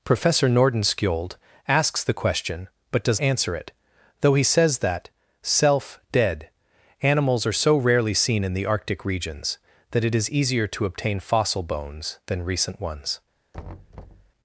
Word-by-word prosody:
Professor 160 -5 +3
Nordenskjold 105 -8 +2 0.3
asks - - +3
the - - 0
question, 95 +3 -3 0.2
but - - 0
does 115 -3 +1
answer 135 -3 +1
it, - - -12 0.5
though 145 -1 +5
he 140 0 +3
says 160 -1 +4
that" 90 -1 -3 0.3
self 145 -2 +2
dead" 90 - 0 0.5
animals 140 -5 +2
are 110 - +1
so 150 +6 +4
rarely 120 -4 +2
seen 105 0 +2
in 95 - -3
the 95 +1 -3
Arctic 105 -1 -3
regions, 85 -6 -4 0.3
that 120 -1 +1
it 115 0 0
is 110 -2 +1
easier 130 -7 +1
to 105 - -5
obtain 100 +2 -3
fossil 105 0 0
bones 75 0 -7
than 95 -3 -5
recent 90 +1 -1
ones. 75 -3 -6
110 Hz, 145 wpm, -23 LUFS, 95-130 Hz, 0.5 s, though